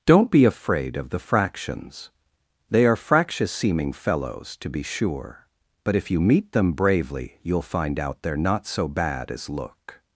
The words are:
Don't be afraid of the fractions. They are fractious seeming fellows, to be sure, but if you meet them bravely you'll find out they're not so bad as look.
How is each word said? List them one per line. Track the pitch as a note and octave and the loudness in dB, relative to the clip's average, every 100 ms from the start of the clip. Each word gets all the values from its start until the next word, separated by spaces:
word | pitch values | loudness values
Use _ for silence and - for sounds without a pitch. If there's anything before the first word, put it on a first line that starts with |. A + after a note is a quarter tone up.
Don't | - F3 A#3 | 8 6 8
be | D#3+ | 6
afraid | A#2+ - - E2 C2 B1 | 6 4 -2 -2 -2 -8
of | C#2 | -6
the | F2+ | -8
fractions. | - A2 F#2+ - - - - - - _ _ _ _ _ _ | 0 0 0 -6 -10 -10 -12 -20 -20 _ _ _ _ _ _
They | A2 | 4
are | A#2+ | 4
fractious | A2+ - D3+ E3+ - G2+ | 2 2 2 2 -4 -4
seeming | - A2 D#2+ C#2+ | -2 0 0 -2
fellows, | C2 - D#2 B1+ - - - | -4 -4 -2 -4 -10 -16 -12
to | D2+ | -8
be | D2 | -8
sure, | - - G2+ C#2 A#1+ A#1 _ _ _ _ | -8 -4 -2 -4 -10 -18 _ _ _ _
but | - | -2
if | G2 - | -2 0
you | F2+ | 2
meet | F#2 D#3+ - | 4 4 2
them | A#2 F#2 | 0 0
bravely | D2+ G2 F#2+ C2+ C#2 A#1+ _ | 2 2 2 -2 -8 -12 _
you'll | E2 F2 | -4 -4
find | - F2+ D2+ C#2+ | -2 -4 -4 -4
out | C#2+ C2+ | -6 -6
they're | E2 D2+ | -6 -2
not | F2+ G#2 | -2 -2
so | - - D#2 | -4 -6 -4
bad | D2 E2 C2 B1 | -2 -4 -4 -8
as | A#1 - | -12 -10
look. | C#2+ C2 _ - - _ | -10 -10 _ -20 -20 _